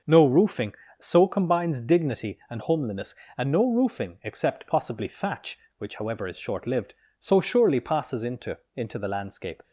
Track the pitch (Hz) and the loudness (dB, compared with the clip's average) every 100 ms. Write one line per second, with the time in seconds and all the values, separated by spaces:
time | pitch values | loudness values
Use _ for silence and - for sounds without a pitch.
0 | - 165 143 139 208 - 110 - _ _ | 6 6 8 6 4 0 -6 -8 _ _
1 | - 175 185 - 170 175 175 135 117 170 | 2 4 4 2 0 0 0 -4 2 2
2 | 156 120 110 - _ 117 - 165 123 98 | 2 -4 -6 -10 _ -10 -2 -2 -2 -6
3 | 92 - - - 135 160 247 233 262 - | -8 -14 -16 -6 0 2 2 2 0 -2
4 | 95 90 110 - 147 - - 156 - 113 | -8 -6 -10 -2 -2 -2 -2 -2 -2 -6
5 | 104 - 196 - - - _ _ 104 - | -8 -6 -6 -6 -10 -14 _ _ -12 -8
6 | 107 107 95 85 - 98 120 127 101 _ | -8 -6 -8 -8 -6 -6 -2 -4 -4 _
7 | _ _ - 196 - 240 220 135 - 156 | _ _ 2 2 4 4 4 2 0 -4
8 | - 120 120 127 110 85 _ - 113 110 | -2 -4 -6 -6 -8 -10 _ -8 -6 -4
9 | 98 101 101 - 90 - _ | -4 -4 -6 -8 -8 -10 _